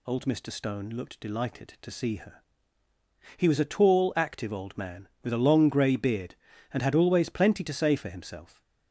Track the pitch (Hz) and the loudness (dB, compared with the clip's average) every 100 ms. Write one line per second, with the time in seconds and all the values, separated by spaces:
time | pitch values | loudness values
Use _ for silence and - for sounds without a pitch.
0 | - 127 135 117 - - 110 101 101 113 | -4 -4 -2 -4 -6 -8 -6 -6 -8 -8
1 | 117 - 107 107 123 - - - - - | -10 -12 -8 -4 -6 -8 -20 -16 -14 -6
2 | 120 107 - - _ _ _ _ _ _ | -6 -6 -10 -20 _ _ _ _ _ _
3 | _ _ - - 175 143 147 - 202 185 | _ _ -20 0 2 2 -2 4 4 4
4 | 185 - 156 - 107 101 95 - 95 87 | 2 -2 -4 -6 -8 -6 -8 -8 -10 -10
5 | 92 _ 123 117 131 156 151 139 135 127 | -18 _ -4 2 4 6 6 4 2 2
6 | 131 104 90 - _ - _ - 131 147 | 0 -2 -6 -16 _ -20 _ -2 2 2
7 | 175 180 156 - 202 208 156 139 156 143 | 4 2 0 2 2 2 -4 -2 0 0
8 | 98 90 - 82 82 _ _ _ _ | -2 -12 -14 -16 -18 _ _ _ _